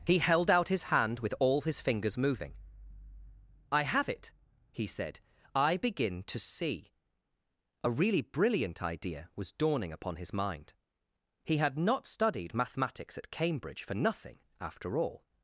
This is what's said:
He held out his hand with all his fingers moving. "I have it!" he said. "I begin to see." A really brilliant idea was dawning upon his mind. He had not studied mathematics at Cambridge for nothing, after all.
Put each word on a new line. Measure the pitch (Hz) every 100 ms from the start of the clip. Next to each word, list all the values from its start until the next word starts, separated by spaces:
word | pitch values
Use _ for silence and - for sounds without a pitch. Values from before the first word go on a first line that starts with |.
He | - 180
held | 175 170 175
out | 175 175
his | 190
hand | - 147 110 120
with | 113 -
all | 131 143
his | 156 151
fingers | - 110 104 123
moving. | 135 131 71 - - - - - - - - - - - _
"I | 147
have | 139 233 277
it!" | - - _ _ _ _
he | - 104
said. | - 85 - _ _ _
"I | 135 147 180
begin | 247 - 110 90
to | - -
see." | - - 165 87 - _ _ _ _ _ _ _ _ _
A | 120
really | 120 208 190
brilliant | 110 143 214 208 95 82
idea | 85 85 95 73 80
was | - 98
dawning | - 156 143 87
upon | 80 92 85
his | 90
mind. | 98 98 78 - _ _ _ _ _ _ _
He | - 156
had | 147 135
not | 180 262
studied | - - 220 139 85
mathematics | 113 123 - 127 - - -
at | -
Cambridge | - 170 147 78 -
for | -
nothing, | 98 185 - 67 - _ _
after | 85 - 90 123
all. | 143 - _ _